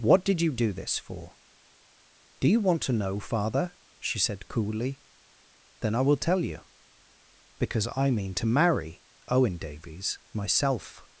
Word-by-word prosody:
What 180 Hz, -, +6 dB
did 195 Hz, -4 st, +2 dB
you 165 Hz, -1 st, +3 dB
do 115 Hz, -5 st, 0 dB
this -, -, -1 dB
for?" -, -, -11 dB, 1.0 s
"Do -, -, +3 dB
you 220 Hz, +6 st, +6 dB
want 180 Hz, -6 st, +2 dB
to -, -, 0 dB
know, 100 Hz, -4 st, -1 dB
father?" 115 Hz, -, -2 dB, 0.2 s
she -, -, -2 dB
said 100 Hz, -2 st, +1 dB
coolly; 115 Hz, +4 st, -3 dB, 0.8 s
"then 110 Hz, -, 0 dB
I 120 Hz, -, +2 dB
will 145 Hz, +2 st, +4 dB
tell 175 Hz, +5 st, +1 dB
you. -, -, -5 dB, 1.0 s
Because 115 Hz, 0 st, 0 dB
I 135 Hz, +1 st, +2 dB
mean 100 Hz, -7 st, -1 dB
to 110 Hz, -, 0 dB
marry 120 Hz, -, +2 dB, 0.2 s
Owen 125 Hz, -8 st, +3 dB
Davies 80 Hz, +4 st, -6 dB, 0.2 s
myself. 110 Hz, +4 st, 0 dB
115 Hz, 150 wpm, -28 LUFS, 100-140 Hz, 1.0 s, What